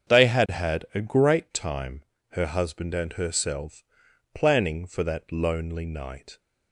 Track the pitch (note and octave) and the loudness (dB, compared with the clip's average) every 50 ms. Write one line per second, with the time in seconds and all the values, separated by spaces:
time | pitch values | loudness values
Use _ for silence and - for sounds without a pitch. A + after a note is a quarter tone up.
0 | _ _ A#2+ B2 B2+ A#2+ A#2 B2+ A2 G2+ F#2 F2 F2+ E2 D#2+ D#2+ - - - G2+ | _ _ 6 8 8 6 4 2 2 2 0 -2 -2 0 -2 -2 -4 -4 -6 -6
1 | A2 A2 - C3 C3+ D3 D#3 E3 - _ - - - E2 C#2+ C#2 C2+ C2 C2 C#2 | -6 0 2 4 4 6 4 2 -2 _ -12 -8 -6 -4 -6 -4 -6 -8 -10 -12
2 | _ _ _ _ _ _ - F2+ F2 D#2 D#2 F#2 F2+ E2 - - E2+ F2 F2 F2 | _ _ _ _ _ _ -4 -4 -4 -2 0 -2 -2 -2 -4 -8 -6 -4 -4 -4
3 | E2+ E2 - - F2+ E2 D#2+ - - E2+ C#2+ C#2+ D2+ D#2 - - _ _ _ _ | -6 -6 -4 -6 -6 -2 -2 -2 -2 -2 -4 -6 -8 -10 -14 -20 _ _ _ _
4 | _ _ _ _ _ _ _ - - D3+ D3 B2+ G2+ E2 D#2 E2 F2 F2+ - - | _ _ _ _ _ _ _ 0 2 4 4 4 2 0 -2 -4 -8 -8 -6 -4
5 | E2+ E2 D#2+ E2 _ - E2 E2 E2 E2 E2 E2 D#2+ E2 E2+ E2 E2 E2 D#2 D2+ | -2 -2 -4 -6 _ -6 -4 0 0 0 0 -2 -4 -6 -6 -6 -6 -8 -8 -8
6 | C2+ C2 C2 C2+ _ - - _ _ _ _ _ _ _ | -8 -10 -12 -14 _ -20 -20 _ _ _ _ _ _ _